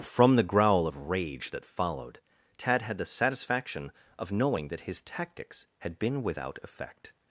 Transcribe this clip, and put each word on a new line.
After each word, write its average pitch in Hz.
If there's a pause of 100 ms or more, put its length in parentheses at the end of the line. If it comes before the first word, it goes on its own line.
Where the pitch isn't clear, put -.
From 127
the 117
growl 98
of 71
rage 82
that -
followed, 76 (360)
Tad 123
had 107
the 90
satisfaction 123 (260)
of 92
knowing 104
that 82
his -
tactics - (140)
had 82
been 131
without 73
effect. - (180)